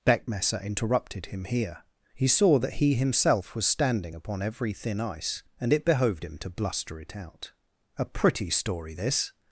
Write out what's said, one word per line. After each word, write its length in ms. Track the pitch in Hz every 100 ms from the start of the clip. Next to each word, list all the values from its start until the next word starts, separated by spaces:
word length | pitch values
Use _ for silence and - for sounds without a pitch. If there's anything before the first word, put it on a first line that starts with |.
Beckmesser 580 | - 120 - 104 - 107
interrupted 640 | 101 101 110 123 - 101 -
him 180 | 95
here. 380 | 90 123 101 82 _ _ _
He 120 | - 131
saw 320 | - 202 135
that 140 | 117
he 220 | - 143
himself 600 | 120 135 120 170 110 -
was 120 | 113 -
standing 480 | - 139 113 85
upon 280 | 82 110 98
every 320 | 101 110 117
thin 260 | 98 120 104
ice 440 | 113 80 - - _ _
and 120 | 120
it 140 | 151 170
behoved 380 | 135 127 87
him 140 | 82 82
to 100 | 95
bluster 500 | 90 101 - - 80
it 160 | 78 104
out. 360 | 82 _ - _ _ _ _ -
"A 80 | -
pretty 440 | - 190 - 92
story 440 | - - 87 80
this!" 400 | 80 110 - - _ _